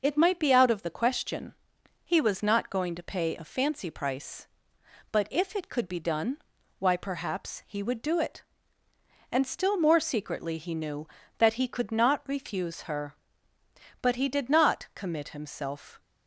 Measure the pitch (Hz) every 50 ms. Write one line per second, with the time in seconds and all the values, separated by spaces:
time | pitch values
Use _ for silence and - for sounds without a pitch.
0 | - 294 285 294 320 359 370 - - 277 254 254 262 240 226 196 - 170 - -
1 | 233 254 247 - - - - 131 - - - _ _ _ _ _ _ _ _ _
2 | _ _ 339 330 254 220 190 - - 208 220 233 - - - 190 180 175 170 180
3 | - - - 185 165 165 - - 151 - - 254 262 294 302 - - 165 - -
4 | 147 139 135 131 - - - - - _ _ _ _ _ _ _ _ - - -
5 | - _ - 214 196 - - 294 392 - - 403 - _ - 262 196 - 185 170
6 | 156 165 156 156 165 233 285 - _ _ _ _ _ _ _ _ 208 185 180 180
7 | - 202 180 151 170 165 160 202 - - - - _ _ - 202 202 220 247 226
8 | - 294 339 349 247 - _ - _ _ _ _ _ _ _ _ _ _ _ _
9 | _ _ _ _ _ _ - 262 269 - - - - 392 415 370 311 302 330 320
10 | - - - 214 - - 156 - - 165 160 160 - 175 165 160 156 151 147 147
11 | 160 - - - - _ _ _ 226 220 214 - 262 247 - - 233 196 220 220
12 | 233 254 294 - _ - 277 277 - - - 190 180 170 160 - - - 151 147
13 | 147 147 - _ _ _ _ _ _ _ _ _ _ _ _ - - - - _
14 | - 247 240 233 269 277 277 285 254 233 285 330 320 220 - - - - _ -
15 | 208 180 165 151 143 - - 147 151 147 - - 143 135 143 143 - - - -
16 | _ _ _ _ _